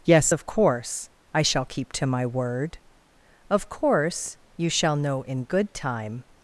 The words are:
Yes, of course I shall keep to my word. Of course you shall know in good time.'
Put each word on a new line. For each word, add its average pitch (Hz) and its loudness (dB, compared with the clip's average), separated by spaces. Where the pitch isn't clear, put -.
Yes, 165 6
of 160 0
course 139 0
I 156 2
shall 139 0
keep - -8
to - -2
my 127 0
word. 123 -4
Of 196 0
course 180 0
you 170 0
shall 156 2
know 139 -2
in 131 -6
good 202 -2
time.' 117 -8